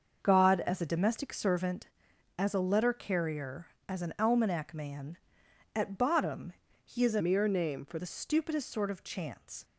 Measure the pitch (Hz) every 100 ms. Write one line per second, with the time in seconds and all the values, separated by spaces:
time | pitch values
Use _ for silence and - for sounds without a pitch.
0 | _ _ - 190 185 185 - 185 165 165
1 | 202 - 269 - 208 175 180 180 - _
2 | _ _ _ - 196 196 185 202 240 240
3 | - 185 160 151 135 139 170 _ - 185
4 | 170 - 220 240 214 165 151 156 147 143
5 | 139 170 _ _ _ _ _ - 196 196
6 | 254 330 180 127 - - _ _ _ -
7 | 240 214 170 190 208 190 160 135 139 160
8 | 175 - - 302 311 302 - 220 202 190
9 | - - 156 - - - -